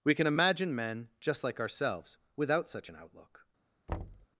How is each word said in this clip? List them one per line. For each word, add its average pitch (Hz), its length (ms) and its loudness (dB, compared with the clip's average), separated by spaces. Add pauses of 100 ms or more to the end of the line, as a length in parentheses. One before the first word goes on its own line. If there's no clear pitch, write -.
We 147 120 6
can 151 100 4
imagine 170 480 2
men 113 360 -4 (100)
just 147 240 -2
like 123 160 -4
ourselves 113 580 -4 (200)
without 151 320 0
such - 200 -10
an - 80 -14
outlook. 80 520 -20 (920)